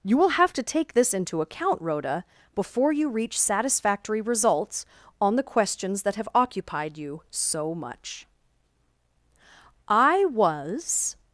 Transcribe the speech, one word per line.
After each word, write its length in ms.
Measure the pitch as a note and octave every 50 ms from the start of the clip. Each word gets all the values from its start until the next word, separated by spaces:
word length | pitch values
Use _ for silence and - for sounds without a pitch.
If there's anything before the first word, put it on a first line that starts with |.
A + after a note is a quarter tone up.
| -
You 140 | F#3+ A3+
will 120 | C#4+ F4+ F#4
have 220 | C#4+ - F4+ F#4 -
to 100 | - A#3+
take 300 | - - D#4+ D#4+ - -
this 200 | A#3+ B3+ - -
into 280 | F#3+ F3+ - - D#3+
account, 380 | D3+ _ - - A3+ G4 - -
Rhoda, 440 | D#3+ E3 D3+ D3+ C#3+ C3+ C#3 E3+ - _ _ _ _ _ _
before 360 | - F#3 - - A#3+ C4 D4+
you 180 | D#4 C#4+ D4+ C#4+
reach 300 | A3+ A3 A3+ A#3 - -
satisfactory 840 | - - G#3 G3 A#3 C4+ - - - G#3 G3+ G3+ - - G#3+ A3
results 640 | G#3 A3+ A#3+ A3 A#3 A3 E3 D3 G#3 - - - - _ - - - - _ _
on 160 | G#3 G3+ A3
the 60 | C4
questions 600 | C4+ - - A#3+ G#3 - - - - F#3 G3 G3 -
that 120 | G3+ G3
have 120 | G#3+ G#3+ - -
occupied 640 | A#3+ B3+ B3 - F#3+ F3 - - D3 D3+ D#3 D3+
you 260 | D#3 D3+ C#3+ C#3+ E3 _ _
so 460 | - - - - - D#3 D3+ D#3+ E3
much. 520 | E3+ C#3 A#2 A2+ _ - - - - - _ _ _ _ _ _ _ _ _ _ _ _ _ _ _ _ _ _ _ _ _ _ _ _ - - - - - _ _ _ -
I 360 | G#3 A3 B3 D4 E4+ G4 G4+
was 920 | F4 B3+ A3 G#3 E3 D#3 D3 C#3 D#3 G3+ D#4+ E4 - - - - - - _ _ _